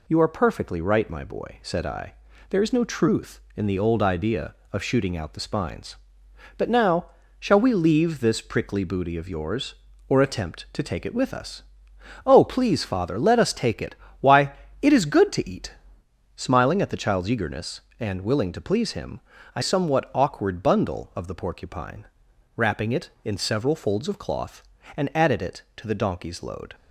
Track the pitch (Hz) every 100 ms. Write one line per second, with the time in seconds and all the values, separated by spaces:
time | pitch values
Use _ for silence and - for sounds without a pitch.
0 | _ 160 160 - 233 - 92 87 87 107
1 | - 76 67 52 50 - - 92 78 50
2 | 50 - - - - 185 214 247 240 -
3 | 180 175 - - - - 104 95 110 113
4 | 101 90 107 104 71 - _ 101 - 123
5 | 95 87 78 - - 107 82 57 - -
6 | - _ - - - - 208 240 208 170
7 | - _ _ _ - 202 262 214 165 156
8 | 165 147 113 110 - 123 - 101 92 95
9 | 85 85 90 82 78 117 - - - -
10 | - 135 135 - 90 - - - 143 90
11 | - 233 269 - - - - - - -
12 | - - - 262 139 - 254 143 - 95
13 | 87 95 165 240 202 - 127 - - -
14 | - - 131 139 139 - - - 285 285
15 | 151 311 415 - - 92 - - - -
16 | _ _ _ - - 127 127 196 151 -
17 | 113 95 90 123 80 67 - - _ _
18 | 110 92 98 143 107 - - 214 226 -
19 | 65 - _ - - - - 190 170 135
20 | - 123 139 - 101 87 135 208 151 58
21 | - - 90 - 92 - - - 57 107
22 | - _ _ _ _ - 110 101 110 139
23 | - _ 117 101 - 110 127 160 - 104
24 | 156 196 - 65 - - _ _ - -
25 | 143 160 160 104 87 - _ - 107 104
26 | 104 87 - 87 62 50 - - _